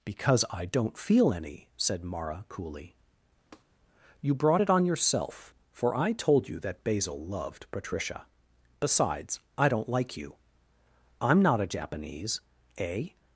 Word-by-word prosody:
"Because 115 +3 +3
I 90 -5 -7
don't 110 +4 -1
feel 235 +4 +5
any," 80 -4 -10
said 90 - 0
Mara 85 +1 -7
coolly. 80 -6 -11 1.3
"You 145 - +2
brought 155 +7 +4
it 205 -1 +2
on 185 -1 +6
yourself, 170 -3 0 0.2
for 120 0 -1
I 220 - +1
told 150 - +3
you - - -8
that - - -8
Basil 100 -9 -1
loved 90 +5 -8
Patricia. - - -6 0.5
Besides, - - +1 0.2
I 140 +2 +6
don't 120 -4 0
like 125 0 -1
you." 70 -2 -11 0.8
"I'm 180 +7 +6
not 170 - +5
a - - +1
Japanese. 80 +6 -5 0.4
Eh?" - - -4
110 Hz, 140 wpm, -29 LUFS, 90-145 Hz, 1.3 s, on